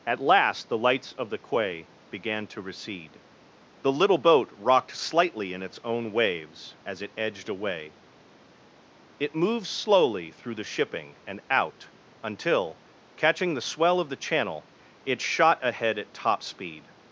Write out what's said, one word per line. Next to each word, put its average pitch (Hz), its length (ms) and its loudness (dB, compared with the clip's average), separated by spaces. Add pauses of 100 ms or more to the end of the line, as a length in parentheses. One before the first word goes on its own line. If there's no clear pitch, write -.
At 120 140 -2
last 147 500 4
the 120 80 0
lights 123 360 0
of 120 160 -6
the 107 80 -6
quay 95 520 -4 (200)
began 107 380 -6
to - 140 -12
recede. 92 600 -12 (600)
The 139 100 4
little 170 260 6
boat 135 360 6
rocked 117 420 2
slightly 110 560 0
in 92 100 -8
its 92 220 -10
own 117 280 -4
waves 87 640 -2 (100)
as 98 160 -8
it 104 140 -10
edged 107 320 -6
away. 92 480 -6 (1200)
It 147 160 -4
moved 202 320 0
slowly 123 680 2
through 117 220 -12
the 104 100 -8
shipping 78 640 -6
and 98 140 -10 (100)
out 101 400 -2 (320)
until, 110 580 -2 (360)
catching 160 380 0
the 123 60 -4
swell 175 380 2
of 160 100 -2
the 135 80 -8
channel, 101 520 -4 (360)
it 127 160 -2
shot - 420 2
ahead 113 360 -2
at - 140 -10
top - 300 -2
speed. 80 500 -14 (180)